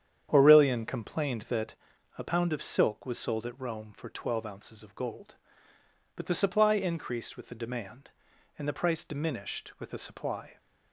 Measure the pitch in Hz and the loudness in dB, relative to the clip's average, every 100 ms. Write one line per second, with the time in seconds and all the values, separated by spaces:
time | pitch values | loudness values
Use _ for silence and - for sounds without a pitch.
0 | _ _ - 143 143 151 143 120 113 123 | _ _ 4 8 10 10 8 0 -2 -6
1 | 110 - 147 117 - 117 110 - _ _ | -6 -4 -2 -4 -2 -2 -2 -8 _ _
2 | _ - - 175 175 151 - - 131 - | _ -12 -2 0 0 -2 -2 2 2 2
3 | 131 120 - 113 120 127 127 110 110 107 | -6 -4 -2 -2 -4 -6 -8 -6 -10 -14
4 | 113 - 135 113 110 98 - 107 107 - | -12 -6 -2 -2 -4 -10 -12 -14 -16 -6
5 | 127 110 101 - _ - - - _ _ | -6 -6 -16 -20 _ -20 -20 -20 _ _
6 | _ - 156 175 190 208 214 214 185 170 | _ -12 -2 0 2 4 2 2 -2 -4
7 | - 120 - - - 110 117 123 98 123 | -4 -6 -6 -10 -14 -8 -6 -6 -8 -16
8 | - _ _ _ _ - 147 - 170 160 | -20 _ _ _ _ -6 -6 0 0 0
9 | - 139 160 113 101 - - - 117 120 | -4 -4 -4 -4 -8 -10 -12 -14 -10 -8
10 | - - 139 107 127 - _ _ _ | -8 -6 -6 -6 -8 -20 _ _ _